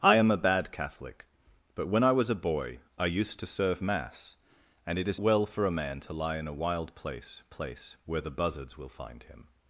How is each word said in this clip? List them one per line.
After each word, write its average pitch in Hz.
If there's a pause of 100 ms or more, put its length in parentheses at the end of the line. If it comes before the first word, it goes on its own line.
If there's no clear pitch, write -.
I 101
am 110
a 104
bad 92
Catholic, - (480)
but 78
when 107
I 131
was 123
a 113
boy 73 (180)
I 90
used 90
to -
serve 92
mass, 92 (480)
and 85
it 92
is 98
well 107
for 104
a 92
man 73
to -
lie 80
in 78
a 76
wild 82
place -
place -
where 82
the 73
buzzards 76
will 69
find 60
him." - (200)